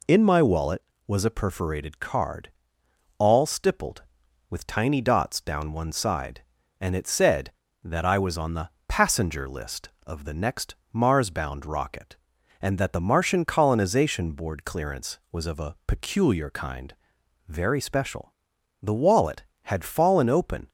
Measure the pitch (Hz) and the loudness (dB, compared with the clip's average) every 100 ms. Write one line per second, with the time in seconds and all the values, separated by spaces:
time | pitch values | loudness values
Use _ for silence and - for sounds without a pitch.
0 | - 190 214 175 139 85 71 87 _ _ | 6 6 6 6 6 4 2 -4 _ _
1 | - 101 110 - 101 - 85 76 76 - | -4 0 0 0 -4 -2 -4 -4 -8 -10
2 | - 127 85 - - _ _ _ _ _ | -6 -2 -4 -6 -14 _ _ _ _ _
3 | _ _ 104 120 151 - 190 - 73 - | _ _ 6 6 4 0 -2 -2 -10 -12
4 | - _ _ _ _ - - - 120 143 | -20 _ _ _ _ -10 -4 -2 0 2
5 | 120 110 - - - 73 76 78 80 - | 2 2 2 -6 -6 -6 -4 -6 -6 -4
6 | 113 82 65 64 _ _ _ _ 95 90 | -2 -2 -6 -14 _ _ _ _ -4 -4
7 | - - 185 76 67 _ _ _ - 82 | -4 2 2 2 -4 _ _ _ -8 -2
8 | 87 98 95 82 80 82 80 _ - - | 0 2 0 -4 -6 -6 -8 _ -6 0
9 | 208 - 90 73 67 67 53 - - _ | 2 2 -2 -4 -8 -10 -10 -14 -16 _
10 | - 76 71 76 110 - - - _ 110 | -14 -12 -10 -4 -4 -6 -12 -14 _ 0
11 | 120 135 107 80 76 71 73 76 67 - | 4 4 2 -4 -6 -6 -6 -6 -6 -12
12 | - - _ _ _ _ 95 92 95 87 | -20 -20 _ _ _ _ -2 0 0 0
13 | 90 151 175 185 165 - 147 117 95 117 | 2 2 2 0 2 4 4 4 2 2
14 | 147 - 82 71 80 78 - 90 73 67 | 0 -2 -4 -6 -8 -8 -8 -8 -6 -8
15 | - - _ 85 80 76 73 - - - | -10 -14 _ -6 -6 -6 -8 -8 -4 -4
16 | - 202 180 87 71 - 69 64 65 _ | -2 2 4 2 -2 -8 -8 -10 -12 _
17 | _ _ _ _ - 82 92 139 - 139 | _ _ _ _ -10 -4 0 -2 -2 -4
18 | 135 - - _ _ _ _ _ 98 107 | -4 -10 -14 _ _ _ _ _ -4 2
19 | 160 220 82 - _ _ - 95 - - | 4 4 2 -4 _ _ -6 -4 -4 2
20 | 175 190 120 123 - - - | 4 6 4 2 0 -8 -8